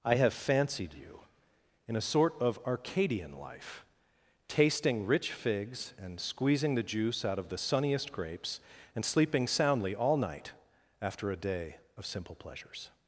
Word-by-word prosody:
I 120 +1 +5
have 120 -3 +5
fancied 135 - 0
you 75 - -18 0.7
in 115 - -4
a 110 - 0
sort 155 +7 +3
of 120 -2 +1
Arcadian 125 - -1
life, 70 -3 -13 0.6
tasting 150 -8 +3
rich - - +2
figs, 105 +4 -4
and 90 -2 -12
squeezing 140 - +1
the 115 - +1
juice 110 +1 -1
out 95 - -1
of 90 -3 -8
the 90 - -6
sunniest 140 +5 0
grapes, 85 +1 -6 0.3
and 110 - -3
sleeping 155 -5 +3
soundly 120 - +2
all 135 +8 +3
night, 130 - -4 0.5
after 100 - -4
a 95 - -4
day 90 -6 -5 0.2
of - - -13
simple - - -7
pleasures." - - -13
120 Hz, 150 wpm, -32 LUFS, 95-140 Hz, 0.7 s, I